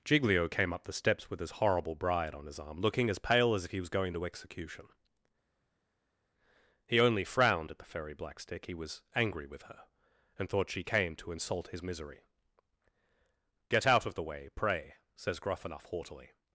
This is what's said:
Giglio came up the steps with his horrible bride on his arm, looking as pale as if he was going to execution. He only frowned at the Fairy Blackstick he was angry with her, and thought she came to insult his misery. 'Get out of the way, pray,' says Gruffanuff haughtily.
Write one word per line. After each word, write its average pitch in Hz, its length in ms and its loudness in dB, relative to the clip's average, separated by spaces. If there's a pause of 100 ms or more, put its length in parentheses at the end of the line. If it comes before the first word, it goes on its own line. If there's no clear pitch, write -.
Giglio 104 440 4
came 87 260 0
up 87 120 -8
the - 80 -8
steps - 360 0
with 87 100 -8
his 85 120 -6
horrible 87 440 2
bride 85 380 0
on 73 140 -12
his 73 120 -12
arm, 78 220 -10
looking 110 280 2
as 95 100 0
pale 120 340 4
as 95 120 0
if - 60 -10
he 98 80 -4
was 87 100 -6
going 95 240 0
to 87 120 -4
execution. - 640 -12 (2000)
He 117 120 4
only 117 240 6
frowned 92 460 4
at 78 100 -12
the - 60 -16
Fairy 76 300 -8
Blackstick - 500 -10
he 92 80 -8
was 80 300 -10 (100)
angry 95 320 -2
with 69 180 -16
her, - 200 -20 (560)
and 95 100 -2
thought 98 220 0
she 92 120 -6
came 90 340 0
to - 140 -10
insult 85 380 -6
his 87 140 -10
misery. 78 380 -8 (1500)
'Get 117 160 2
out 123 220 6
of 101 80 -6
the 90 80 -4
way, 71 320 -8
pray,' 92 400 -2 (200)
says 87 220 -4
Gruffanuff 87 480 -6
haughtily. 76 460 -10 (220)